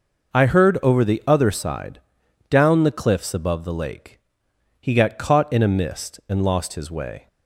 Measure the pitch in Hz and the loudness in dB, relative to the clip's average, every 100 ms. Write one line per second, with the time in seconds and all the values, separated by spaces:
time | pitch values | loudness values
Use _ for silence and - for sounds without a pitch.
0 | _ _ _ 123 131 175 190 180 131 127 | _ _ _ 0 2 4 2 2 0 2
1 | 107 113 - 147 117 - 82 62 50 - | 0 -2 0 2 2 -2 -8 -8 -12 -18
2 | _ _ _ _ _ 135 151 165 156 - | _ _ _ _ _ 2 4 4 0 0
3 | 120 95 - 90 82 85 85 82 73 - | -2 -2 -2 -6 -4 -6 -6 -6 -8 -10
4 | - _ _ _ _ _ _ _ - 120 | -20 _ _ _ _ _ _ _ -2 2
5 | 110 - - 147 - 120 107 95 80 62 | 0 -2 0 2 2 2 2 2 -2 -8
6 | - - - 98 95 92 - - 76 80 | -14 -16 -6 -2 0 -2 -4 -12 -10 -10
7 | 64 52 _ _ | -10 -12 _ _